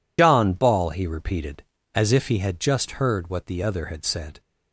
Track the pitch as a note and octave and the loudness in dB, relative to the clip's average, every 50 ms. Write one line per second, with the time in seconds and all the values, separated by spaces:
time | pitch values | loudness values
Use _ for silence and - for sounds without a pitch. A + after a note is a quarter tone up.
0 | _ _ _ - E3+ E3 D3 B2 A2 G2 F2+ F#2 C3 B2 A2+ F#2 F2 E2 D#2 F#2+ | _ _ _ 6 6 6 8 6 4 2 2 4 4 4 4 4 0 -2 -2 -4
1 | F#2+ E2 D#2+ D#2 - - F#2+ E2+ D2+ D2 C#2 - _ _ _ _ _ _ - A2 | -6 -4 -6 -6 -6 -4 -4 -4 -6 -8 -12 -14 _ _ _ _ _ _ -2 0
2 | A2 G#2 B2 C3+ - - A#2+ G2 F#2+ G2 F2+ - - C#3+ C#3 B2+ - - - - | 2 2 2 0 2 0 -2 -2 0 -4 -4 -2 -2 -2 -2 -2 -4 -8 -6 -2
3 | C3+ B2+ A2 F#2+ E2+ E2 F#2 F2+ - - F#2+ F2 F#2+ A2 G2 F2 D#2 - E2+ D2+ | -2 -2 -2 -2 -4 -6 -8 -8 -6 -6 -6 -4 -4 -2 -4 -4 -6 -8 -10 -8
4 | - - - F2 D#2 D#2 D#2+ - _ _ _ _ _ _ | -6 -6 -6 -6 -8 -10 -16 -20 _ _ _ _ _ _